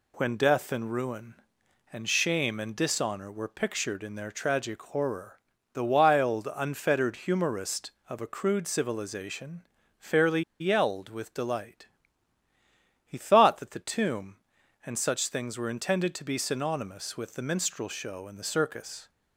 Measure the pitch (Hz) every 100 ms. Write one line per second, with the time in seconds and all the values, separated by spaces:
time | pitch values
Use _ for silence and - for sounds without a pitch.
0 | _ - 127 117 135 143 - 123 113 120
1 | 131 110 117 - _ _ _ _ _ 117
2 | 113 - 170 165 131 107 110 107 156 -
3 | 117 101 98 104 110 - 214 - - 98
4 | 104 104 107 - 147 139 120 110 - 143
5 | 143 95 101 - _ _ _ 131 120 135
6 | 156 147 127 110 113 131 139 139 - 139
7 | 127 110 - 185 165 104 95 - - _
8 | - 120 113 - 196 202 170 - 123 113
9 | 101 101 98 - 139 170 _ _ _ _
10 | - 160 165 160 165 _ 170 214 135 95
11 | 95 113 110 - 120 117 98 - - _
12 | _ _ _ _ _ _ _ _ _ _
13 | _ 135 - 214 196 - - 110 - -
14 | 202 110 98 98 _ _ _ _ - 117
15 | - 127 - 131 123 113 117 117 - 190
16 | 180 175 143 135 - 131 147 156 98 98
17 | - - 110 - 127 180 - - 107 -
18 | 113 92 98 101 - 160 151 - - -
19 | - _ _